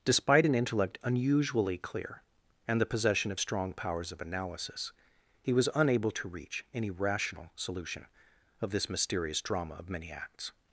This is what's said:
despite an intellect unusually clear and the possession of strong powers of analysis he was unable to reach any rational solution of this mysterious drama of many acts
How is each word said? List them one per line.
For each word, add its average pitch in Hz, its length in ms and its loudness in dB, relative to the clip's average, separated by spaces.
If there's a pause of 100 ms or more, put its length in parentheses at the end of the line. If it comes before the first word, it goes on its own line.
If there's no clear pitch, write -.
despite 147 440 6
an 147 100 4
intellect 110 480 2
unusually 123 720 2
clear - 460 -8 (460)
and 113 100 2
the 113 60 6
possession 107 480 2
of 95 80 -4
strong 95 340 -2
powers 85 400 -4
of 82 80 -14
analysis 90 720 -6 (480)
he 127 140 0
was 123 200 4
unable 123 360 4
to - 180 -8
reach 85 460 -10
any 110 160 -2
rational 92 640 -4
solution 90 540 -6 (520)
of 101 120 -2
this 98 180 -2
mysterious 85 500 -2
drama 85 360 -4
of 85 140 -12
many 82 200 -6
acts - 440 -12 (200)